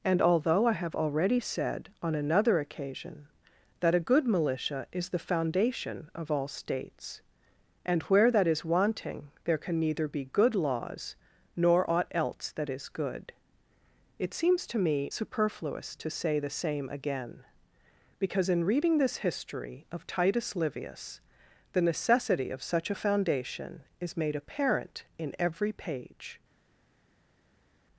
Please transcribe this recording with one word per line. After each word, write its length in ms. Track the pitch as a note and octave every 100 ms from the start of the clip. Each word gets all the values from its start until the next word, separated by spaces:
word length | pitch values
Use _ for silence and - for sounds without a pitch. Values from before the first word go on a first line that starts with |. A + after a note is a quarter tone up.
And 180 | - F3+
although 440 | F3 E3+ D#3+ F3
I 80 | A#3
have 220 | E3+ E3+
already 440 | - D#3 D3 F#3+ B3
said 500 | - - C3 A#2 - -
on 140 | E3
another 440 | D#3 D3 E3+ A3 F3
occasion 680 | - - C#3 C3 - D3 D3 _ _ _ _ _
that 140 | E3+
a 40 | F3
good 280 | E3 C4+ B3+
militia 600 | F#3+ D3 C3 - C#3 -
is 180 | F#3 F3
the 100 | E3+
foundation 880 | - E3+ E3 F3+ A#3 - - G#2 D3+
of 160 | - D#3
all 160 | D3 C#3
States, 760 | - - C3+ - _ - - _ _ _ _ _ _
and 180 | - F3
where 280 | - G3 A#3
that 160 | A3+ F3
is 180 | D#3
wanting 680 | D#3+ F3 G#3 G#3+ D#3 - D3 _
there 140 | - D#3
can 220 | - E3
neither 280 | D#3 D3+ D3+
be 180 | D3
good 300 | C3 - A#3+
laws, 600 | G#3+ D3+ B2 - - - - _ _ _
nor 340 | - E3+ F3 -
aught 180 | E3+ -
else 400 | E3+ C3+ - -
that 160 | - C#3
is 200 | C3+ -
good, 440 | - C#3 B2 - _ _ _ _ _ _ _ _ _
it 160 | F#3
seems 340 | - E4+ F4+ -
to 120 | A3+
me 300 | F3 C#3+ C#3
superfluous 840 | - G#3+ - G#3+ - D3+ - -
to 140 | - D#3+
say 300 | - E3 D3+
the 100 | C#3+
same 360 | - E3 D3 C#3
again; 520 | C#3 C#3 C3+ A#2+ - - _ _ _ _ _ _ _
because 320 | F#3+ F#3+ F3+
in 140 | F3
reading 340 | E3+ B3+ E4+ D#4+
this 180 | C4 -
history 680 | F#3 - - C3+ A#2+ B2+ -
of 140 | E3+
Titus 500 | - - F3+ A#3 -
Livius 640 | F#3 D#3 - C#2 - - - _ _ - _ _
the 80 | F3+
necessity 680 | E3+ D#3+ - A#3+ - E3 C3
of 100 | B2+
such 300 | - E3+ -
a 40 |
foundation 880 | G3 G#3 G3+ F3 C#3 B2+ - C#3 - - _
is 200 | F3 -
made 160 | D#3
apparent 680 | D3 - - C#4 D3 - - - -
in 180 | D#3+ -
every 340 | F3 E3 G#3+
page. 680 | - - C3 - - - - _ _ _ _ _ _ _ _ _ _ _ _ _ _ _